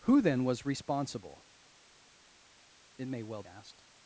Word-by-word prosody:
"'Who, 265 +5 +10
then, 135 - +5
was 125 -1 +1
responsible?' 140 0 -3 1.5
it 130 - -7
may 130 -3 -5
well 110 -2 -9
asked. 100 +4 -18
130 Hz, 120 wpm, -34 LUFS, 110-140 Hz, 1.5 s, Who